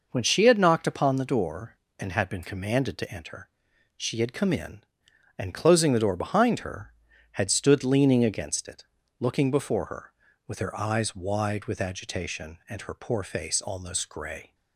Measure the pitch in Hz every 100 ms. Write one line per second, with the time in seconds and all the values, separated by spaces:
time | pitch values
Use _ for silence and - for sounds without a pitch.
0 | _ 131 110 - 226 214 180 160 - -
1 | 139 131 131 131 82 80 113 _ _ -
2 | 98 95 95 92 - 95 101 123 131 -
3 | - 95 - - - _ _ _ _ _
4 | - 113 120 - 196 120 80 101 _ _
5 | _ _ _ - 92 - 156 170 160 117
6 | 107 87 - 190 240 170 - - 107 _
7 | _ _ _ - 98 - 143 143 127 139
8 | 139 123 120 98 78 - - - _ _
9 | _ _ 123 - 135 139 - 107 76 -
10 | - _ _ _ - 104 98 104 107 113
11 | 107 90 90 104 104 104 104 95 92 92
12 | - 95 85 - 78 82 - 98 - -
13 | - 117 92 - 80 - - 95 90 87
14 | - - 76 78 - _ _